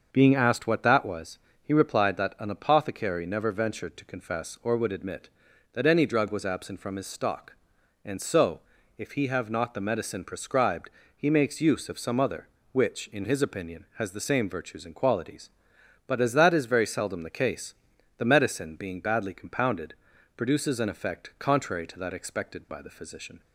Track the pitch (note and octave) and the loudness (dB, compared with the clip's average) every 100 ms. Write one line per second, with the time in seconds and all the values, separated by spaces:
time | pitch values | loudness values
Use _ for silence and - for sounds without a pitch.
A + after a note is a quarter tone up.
0 | _ B2+ C3+ C3+ A#2+ A#2 - G#2+ A#2 C3 | _ 6 6 8 4 2 0 2 6 4
1 | G#2 E2 D#2+ - _ _ - D3+ D#3 A2+ | 4 -10 -12 -18 _ _ 0 2 4 4
2 | G2+ F#2 F#2+ - G#2+ G2+ - D3+ D3 - | 2 0 -4 -4 -8 -4 2 2 2 -6
3 | G#2 F2 E2+ G#2+ A2 G2 A2 - F2 - | -4 -4 -4 -2 -2 0 -2 -2 -12 -12
4 | - F2 - E2 - - A#2 A#2 A2+ F#2+ | -14 -16 -6 -6 -6 -8 -2 0 0 -4
5 | F#2+ E2+ - _ _ _ _ A#2 C#3 E3+ | -8 -10 -14 _ _ _ _ 0 4 4
6 | B2 A2+ G#2 G#2 G2 F#2 - F#2+ G2+ G2 | 4 2 0 -2 -4 -6 -8 -10 -8 -8
7 | F#2 - B2 D#2+ - _ _ _ _ _ | -8 -4 -4 -4 -12 _ _ _ _ _
8 | G#2 F#2+ - E3+ A2 D#2+ _ _ _ - | -12 -10 0 4 4 0 _ _ _ -14
9 | G#2+ - C3+ C3 A2 A2+ A#2 - G2 A2+ | -8 -4 -2 -2 -2 -2 -2 -4 -2 -2
10 | - G2+ F2 F2+ - C3 A2+ E2+ - _ | -4 -8 -8 -12 -2 2 2 0 -10 _
11 | _ _ C#3+ D#3 C#3 - D#3 A#2 - F2 | _ _ 2 4 2 2 2 2 -2 -8
12 | - A#2+ C3+ D#2+ - _ _ C3 A2+ - | -2 0 0 -2 -14 _ _ 2 2 0
13 | - G#2+ G2 C3+ C#3 G2+ E2+ E2 - - | -10 -8 -2 0 0 -2 -10 -12 -18 -6
14 | G#2+ G#2 - C#3 G2+ F2+ - D#2+ E2 D2+ | -6 -4 0 0 0 -6 -10 -14 -14 0
15 | C3 G#2 - - - _ _ _ _ _ | 0 0 -4 -14 -20 _ _ _ _ _
16 | - B2 A#2+ C3 F3 E3+ A#2 A#2+ G#2 - | -6 0 2 6 6 4 2 2 2 -2
17 | G#2 F#2 E2 - B2+ D#2+ - _ _ _ | -4 -4 -10 -2 -2 -2 -12 _ _ _
18 | _ _ A#2+ D3 B2+ - E2 E2 G2 F2+ | _ _ 6 6 6 -2 -10 -10 -8 -4
19 | G#2+ A2+ G2 F2 - - B2+ F#2 D2+ - | 0 0 -2 -10 -10 -2 -2 -2 -8 -14
20 | _ _ _ - A#2+ C#3+ D3+ A#2 G#2+ F#2+ | _ _ _ -6 0 0 0 -2 -2 -2
21 | G2+ E2+ - _ - C#3 - F2+ D#2+ F2+ | -6 -6 -14 _ 0 0 0 -6 -6 -8
22 | F2+ F2 - G#2+ F#2+ D#2 - D2+ C#2+ - | -8 -8 -6 -6 -6 -12 -14 -14 -14 -16
23 | E2 D#2 - E2 _ | -16 -14 -16 -18 _